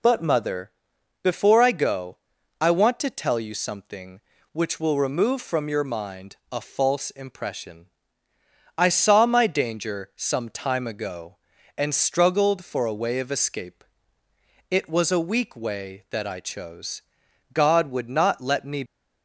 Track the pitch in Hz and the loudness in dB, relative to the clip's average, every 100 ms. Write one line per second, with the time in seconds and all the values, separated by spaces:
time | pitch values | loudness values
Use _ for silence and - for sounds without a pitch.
0 | 233 240 165 127 104 92 92 _ _ _ | 4 2 2 2 0 -6 -8 _ _ _
1 | _ _ 185 - 208 220 247 180 135 98 | _ _ -2 2 6 6 6 4 0 0
2 | 90 - _ _ _ _ 165 175 220 247 | -6 -14 _ _ _ _ 2 6 4 2
3 | 277 - 151 120 110 104 - 101 _ 98 | -6 -2 0 0 -2 -6 -6 -8 _ -14
4 | 92 92 _ _ _ 156 165 - 160 143 | -12 -18 _ _ _ -4 -4 0 0 2
5 | 135 147 226 262 - 160 147 147 139 113 | 0 2 0 0 -2 -2 0 -2 -2 -4
6 | 101 95 95 - _ 123 - - 135 139 | -6 -10 -16 -20 _ -8 -8 0 0 0
7 | - - 135 - 110 92 92 82 90 _ | -6 -12 -16 -8 -8 -8 -14 -18 -20 _
8 | _ _ _ _ _ _ _ - 180 - | _ _ _ _ _ _ _ 0 2 4
9 | - 208 240 240 226 151 120 110 110 101 | 6 6 6 4 2 0 -2 -4 -6 -6
10 | 95 - - 135 120 - 139 127 120 104 | -10 -10 -4 -4 -4 -6 -4 -2 -4 -8
11 | 104 87 85 _ _ _ _ - 147 139 | -8 -8 -14 _ _ _ _ -4 -2 -2
12 | - - 180 180 202 190 - 139 117 107 | -2 4 4 4 0 0 -4 -2 -2 -2
13 | 117 127 127 139 - 110 90 _ _ _ | -2 -2 -2 -4 -4 -4 -10 _ _ _
14 | _ _ _ _ _ _ _ 185 - 165 | _ _ _ _ _ _ _ -2 0 0
15 | 165 185 170 233 240 117 110 101 98 98 | 2 0 0 -2 -2 -6 -6 -6 -8 -12
16 | _ 110 101 92 - - 87 85 - - | _ -6 -4 -8 -10 -10 -12 -12 -12 -14
17 | _ _ _ _ _ - 151 170 151 127 | _ _ _ _ _ 2 4 4 2 -4
18 | 117 139 190 - 127 139 139 143 131 _ | -2 2 2 0 -2 -2 -2 -8 -8 _
19 | _ _ | _ _